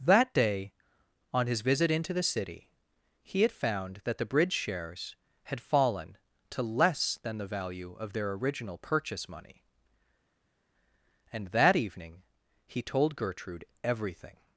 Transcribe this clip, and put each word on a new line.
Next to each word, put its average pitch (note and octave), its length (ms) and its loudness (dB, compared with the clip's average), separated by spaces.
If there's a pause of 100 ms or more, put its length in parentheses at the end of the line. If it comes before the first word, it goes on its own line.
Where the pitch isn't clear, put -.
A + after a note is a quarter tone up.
That G#3 300 6
day, G2+ 380 2 (600)
on B2 140 2
his A#2+ 160 0
visit C#3 300 2
into D#3+ 200 0
the F3 120 0
city, F2 460 -4 (520)
he - 220 0
had A3+ 80 2
found G2 520 -2
that A#2 140 -2
the A#2+ 80 -2
bridge D#3 280 2
shares F2 640 -6 (280)
had - 180 -6
fallen G2+ 560 2 (320)
to - 140 -4
less C3 580 2
than A2 160 -4
the G#2 80 -4
value F#2 540 -6
of G#2+ 140 -6
their G#2 180 -2
original G#2 480 -4
purchase - 500 -4
money; - 320 -14 (1700)
and G#2 160 -6
that B2+ 280 4
evening F2+ 480 -6 (420)
he - 160 -6
told D3 320 2
Gertrude F#2 520 -6 (180)
everything. A2 540 -4 (180)